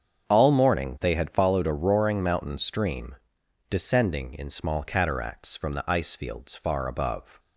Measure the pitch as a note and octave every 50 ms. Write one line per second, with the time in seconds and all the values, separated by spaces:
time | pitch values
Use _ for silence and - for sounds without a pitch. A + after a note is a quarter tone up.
0 | _ _ _ _ _ _ G#2 A2 B2+ C#3+ D3 C3 C3 C3+ G#2+ C2+ C2+ C2+ C2+ -
1 | - F2+ E2 D#2+ E2 - - - F#2+ F#2 F#2+ F#2+ D#2+ D#2+ D2+ C#2+ D#2+ F#2+ G2+ G#2+
2 | G#2+ G#2+ G#2 G2+ F#2 F2 F2 - - D2 C#2+ C#2+ - - - A2 G#2+ F2+ C#2 B1+
3 | B1 B1 C2+ - _ _ _ _ _ _ _ _ _ _ G2+ F#2 - - - B2+
4 | A#2 F#2+ D2+ C#2 C2 B1+ D2 C#2+ C#2+ C#2+ - - - D#2+ D#2 D2+ D2 - - G2
5 | F2+ D#2+ C#2 B1 A1+ A#1 - _ - - - - - D2+ C#2+ C#2+ - - F2+ F2
6 | D#2+ - - - C2+ B1+ - A1+ - - - - - E2 D2+ C#2 C2 B1+ B1 D2
7 | C#2 B1 A1 G1+ - - - _ _ _ _